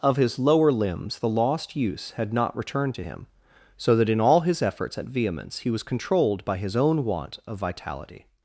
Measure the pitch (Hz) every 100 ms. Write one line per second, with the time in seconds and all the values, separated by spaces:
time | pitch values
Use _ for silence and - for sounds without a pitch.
0 | 139 131 120 - 131 160 156 120 101 87
1 | 104 - 117 110 120 156 - 147 113 78
2 | - - 107 117 120 - 110 139 139 123
3 | 85 50 - _ _ _ _ _ - 113
4 | 110 110 113 165 165 170 104 - - -
5 | - 131 107 80 50 - 123 113 - 123
6 | - 185 123 98 - 95 98 113 147 160
7 | 117 87 67 - - 104 92 - - 69
8 | - 50 _ _